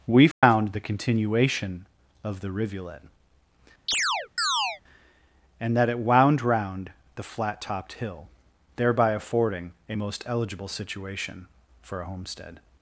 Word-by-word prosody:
We 125 +6 +10
found 110 -9 +5
the 105 - -4
continuation 105 -2 0 0.4
of 100 -3 -7
the 100 -1 -7
rivulet, 95 -4 -7 2.6
and 115 +1 -1
that 120 -1 +4
it 120 0 -1
wound 130 +4 +6
round 100 -6 -1 0.3
the - - -9
flat 105 -2 -5
topped 95 -2 -7
hill, - - -10 0.5
thereby 120 -2 +3
affording 105 -5 -2 0.2
a 110 - -6
most 105 -1 -5
eligible 110 -5 -4
situation 95 -2 -8 0.3
for 95 -2 -9
a - - -10
homestead. 95 +1 -11
105 Hz, 115 wpm, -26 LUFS, 95-115 Hz, 2.6 s, We